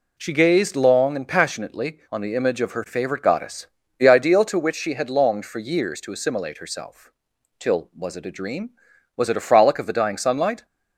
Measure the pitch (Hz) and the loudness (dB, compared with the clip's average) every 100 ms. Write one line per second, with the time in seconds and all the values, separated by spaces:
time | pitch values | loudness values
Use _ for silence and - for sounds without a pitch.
0 | _ _ - 147 165 175 202 139 131 127 | _ _ -4 2 4 4 2 2 4 6
1 | 135 147 - 185 160 - 104 - 139 160 | 2 -2 -2 0 0 -2 -10 -8 -8 -8
2 | _ 110 104 120 131 123 117 117 107 123 | _ -8 -4 -2 -2 -2 -4 -6 -6 -6
3 | 127 139 101 80 - - - _ _ _ | -4 0 2 0 -4 -16 -18 _ _ _
4 | 131 127 143 185 214 185 156 - 165 135 | 6 6 6 2 2 0 -2 -6 -8 -8
5 | 127 135 131 104 - 117 110 170 101 76 | -4 0 0 0 -8 -12 -6 -4 -4 -8
6 | - 95 156 110 80 73 82 - 53 _ | -12 -8 -6 -6 -8 -12 -12 -12 -14 _
7 | _ _ _ _ _ _ 127 90 - - | _ _ _ _ _ _ 0 0 -2 -12
8 | 90 87 92 - 95 147 233 _ _ _ | -10 -10 -12 -10 -10 -8 -10 _ _ _
9 | _ - 120 104 - 113 113 - 110 113 | _ -6 -2 -2 4 6 6 2 -6 -2
10 | 107 101 127 131 180 233 _ _ _ | -2 -2 -4 -2 -4 -6 _ _ _